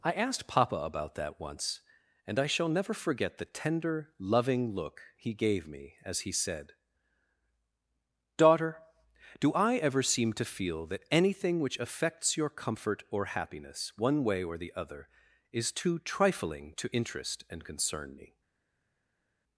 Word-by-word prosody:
"I 170 - +2
asked 235 +6 -1
papa - - +4
about - - -5
that - - -6
once, - - -4 0.4
and - - -1
I 135 - +3
shall 165 +3 +2
never 195 +7 +1
forget 165 -7 -2
the - - -9
tender, 155 -1 -2
loving 120 +3 +2
look 95 - -7
he 115 - -6
gave 100 -6 +1
me 70 -2 -16
as - - -2
he - - -6
said: - - -1 1.6
'Daughter, 160 0 +7 0.6
do 145 +2 +4
I 215 +6 +5
ever 140 - +3
seem 115 -3 +3
to - - -4
feel 80 -4 -4
that 95 +4 -7
anything 185 +1 +4
which 135 -5 -1
affects 165 +7 0
your 155 -2 0
comfort 110 -6 -4
or 100 -1 -2
happiness 70 -1 -6
one 135 +7 +2
way 100 -5 +1
or 85 -1 -6
the 85 0 -10
other, - - -9 0.4
is 115 +1 0
too 175 -2 0
trifling 160 - 0
to 125 - -4
interest 120 -1 -3
and 80 -2 -12
concern 70 -3 -2
me?' - - -21
130 Hz, 150 wpm, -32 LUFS, 100-165 Hz, 1.6 s, Daughter